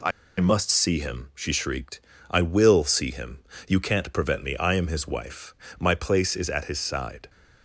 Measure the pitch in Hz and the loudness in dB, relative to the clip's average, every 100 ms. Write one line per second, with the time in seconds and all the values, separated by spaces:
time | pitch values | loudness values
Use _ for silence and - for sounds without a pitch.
0 | 80 - _ - 90 104 - - 95 80 | -2 -4 _ 0 4 4 2 0 2 0
1 | 69 60 64 - - 73 69 65 64 - | -4 -8 -12 -10 -4 -2 -2 -6 -8 -18
2 | _ - - 90 85 95 110 90 73 - | _ -20 -2 0 2 6 8 8 4 -2
3 | 67 64 60 65 _ - - 95 - 101 | -2 -6 -12 -14 _ -20 0 0 2 -2
4 | - - 76 71 69 69 87 95 82 78 | -2 -4 -2 -2 -4 -4 0 0 0 -2
5 | - 62 60 - - _ - - 90 87 | -4 -8 -8 -16 -18 _ -20 -2 0 0
6 | - 95 92 - 90 73 - 73 - 69 | 2 2 2 -4 -4 -4 -6 -6 -6 -6
7 | 64 - - _ _ _ | -8 -12 -20 _ _ _